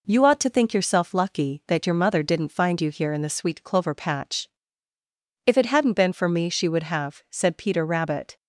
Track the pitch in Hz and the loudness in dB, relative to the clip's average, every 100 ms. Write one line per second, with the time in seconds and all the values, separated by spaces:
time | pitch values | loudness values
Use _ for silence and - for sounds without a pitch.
0 | - 233 277 285 254 254 226 202 185 185 | 2 4 6 4 2 2 2 0 2 0
1 | 175 185 190 - 139 143 - 165 - 180 | 2 -2 -2 -2 -4 -4 -2 -2 0 2
2 | 190 185 147 165 151 - 180 175 156 - | 2 0 0 -2 -2 -2 0 0 -2 -2
3 | 151 151 151 - 175 160 - 190 170 143 | -4 -2 -4 -4 -4 -6 -2 0 0 -6
4 | - 143 139 - - _ _ _ _ _ | -4 -6 -6 -10 -10 _ _ _ _ _
5 | _ _ _ _ - 262 240 285 285 196 | _ _ _ _ 0 2 2 2 2 2
6 | 185 180 175 170 170 - 170 165 156 160 | 0 0 -2 0 -2 -2 -2 -2 -2 -6
7 | 143 - _ - 185 165 208 170 160 165 | -6 -12 _ -2 -2 -2 -4 -2 -2 -2
8 | 160 143 - - | -2 -4 -8 -20